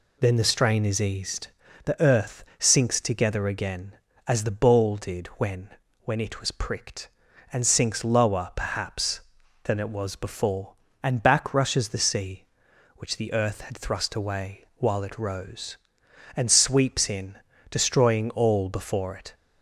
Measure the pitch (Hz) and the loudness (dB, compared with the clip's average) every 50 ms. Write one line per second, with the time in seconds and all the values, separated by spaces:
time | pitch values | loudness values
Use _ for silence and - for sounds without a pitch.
0 | _ _ _ _ 127 120 123 117 107 - - - 131 113 110 107 107 104 98 98 | _ _ _ _ 2 4 4 4 2 0 2 2 2 2 2 2 0 0 0 0
1 | 107 98 98 95 92 - - - - - _ _ _ - - - - - 143 - | -2 -2 -2 -6 -8 -8 -10 -10 -12 -14 _ _ _ -20 -20 -8 -4 -4 0 2
2 | 165 139 127 110 107 - - - - - - _ - - - 143 123 113 - - | 4 4 4 4 2 -2 -12 -18 -20 -20 -10 _ 2 4 4 4 2 0 -2 -4
3 | - - 117 - 120 107 104 104 101 101 98 101 104 95 95 90 95 98 - _ | -2 -4 -2 0 0 0 0 -2 -2 -2 -4 -4 -6 -6 -6 -8 -10 -14 -16 _
4 | _ _ _ _ _ - 123 110 107 117 98 - - 123 120 120 113 107 104 104 | _ _ _ _ _ -2 -2 -2 -2 -4 -2 4 6 8 8 8 6 2 -2 -6
5 | - - 90 87 82 - - - 120 101 95 92 95 - - _ _ _ _ _ | -8 -8 -8 -8 -10 -14 -6 -4 -4 -4 -4 -8 -12 -18 -20 _ _ _ _ _
6 | _ - 110 113 113 101 - - - - - _ - - 110 - - - - - | _ -6 -4 -4 -4 -6 -8 -8 -8 -8 -6 _ -6 -6 -6 -8 -8 -16 -16 -16
7 | - - _ _ _ _ _ - - _ - 127 120 - - - 123 113 104 - | -16 -16 _ _ _ _ _ -20 -16 _ -4 -2 2 2 4 4 2 0 0 -4
8 | - 113 117 120 120 107 98 90 87 - - - - - - 113 98 - - - | -2 4 4 6 6 4 2 -2 -4 -4 -4 -4 -4 -2 -4 -6 -6 -6 -6 -4
9 | - - - - - _ _ _ - _ _ _ _ - 110 104 104 107 113 101 | -4 -4 -4 -8 -12 _ _ _ -20 _ _ _ _ -2 -2 -2 -2 -4 -4 -6
10 | 98 95 - - - 107 - - - 107 95 95 98 - _ _ _ _ _ _ | -6 -6 -6 -8 -8 -10 -4 -2 0 0 0 -2 -8 -12 _ _ _ _ _ _
11 | - 135 127 117 - 131 139 156 - - - 139 135 - - 139 113 - - 104 | -2 0 0 4 6 6 4 6 2 0 0 0 0 2 0 -2 -2 -2 -4 -2
12 | - - - 107 95 92 95 - _ _ _ _ _ _ _ _ _ _ _ _ | -2 0 -2 -2 -6 -6 -12 -14 _ _ _ _ _ _ _ _ _ _ _ _
13 | - - - - 110 104 - 113 107 107 104 - - - 113 - - - 107 95 | -10 -10 -8 -8 -6 -2 -2 0 0 -2 -4 -6 -12 -14 -14 -10 -6 -6 -4 -4
14 | - - - 110 101 104 98 98 95 92 98 - _ _ _ _ 127 113 101 101 | -4 -4 -4 -6 -4 -4 -4 -4 -6 -8 -12 -16 _ _ _ _ 0 0 0 0
15 | 98 98 - - 110 101 95 92 92 - - - - - - _ _ _ _ _ | -4 -6 -8 -6 -6 -6 -6 -6 -10 -12 -12 -12 -12 -12 -14 _ _ _ _ _
16 | _ _ _ - - - - - 127 110 - - - - 127 139 135 127 - - | _ _ _ -20 -20 -10 -4 -4 2 4 4 4 4 6 4 4 4 4 0 -2
17 | - - 104 95 95 95 98 - _ _ _ _ _ - - 147 - - - 143 | -2 -2 -2 -6 -6 -10 -14 -18 _ _ _ _ _ -6 -2 -2 -2 2 4 6
18 | 123 117 113 110 110 120 - - 117 113 107 101 95 92 95 98 - - - 98 | 6 6 4 2 0 -2 0 2 2 4 4 2 0 -2 -4 -6 -4 -2 -4 -4
19 | 95 92 92 - - - - _ _ _ _ _ | -2 -4 -8 -12 -16 -20 -20 _ _ _ _ _